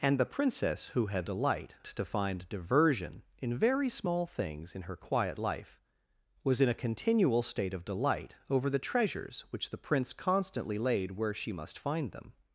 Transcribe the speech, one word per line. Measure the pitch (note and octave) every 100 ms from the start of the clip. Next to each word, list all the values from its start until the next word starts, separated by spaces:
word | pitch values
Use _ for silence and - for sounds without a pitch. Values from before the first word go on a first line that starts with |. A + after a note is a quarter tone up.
And | C#3 C#3
the |
Princess, | B2 - C#4+ - E2+ D#2 -
who | B2+ G#2
had | G2
delight | F2+ G2 C#3 F2+ - -
to | - -
find | G2 G#2+ G2 F#2 F2+
diversion | G2 F2 C3+ D#3+ A2+ D2+ - - _
in | A#2+ B2
very | A3+ C4+ C4+
small | - - F3 F3
things | - F2 D2+ E2
in | F#2+
her | E2+ F2+
quiet | - C3 G2 F#2
life, | G#2+ D#2 G#2 - _ _ _ _ _ _
was | C3+ A#2+
in | B2+
a |
continual | A#2 A#2+ A2 - A3+ E3 A#2
state | A#2 - F#2+
of | F2+
delight | F2 G2 C3+ E2+ B1 - -
over | C3+ C#3
the | C3+
treasures | - B3 A3 D#2+ - - -
which | A2 -
the | -
Prince | - C#3+ C3
constantly | - - F#3+ F#3 B2 E2 G#2
laid | B2 A2+ F#2
where | F#2+ A2
she | G#2 -
must | F2+ D#2 -
find | C#3 D#3+ C3
them. | A2 - - _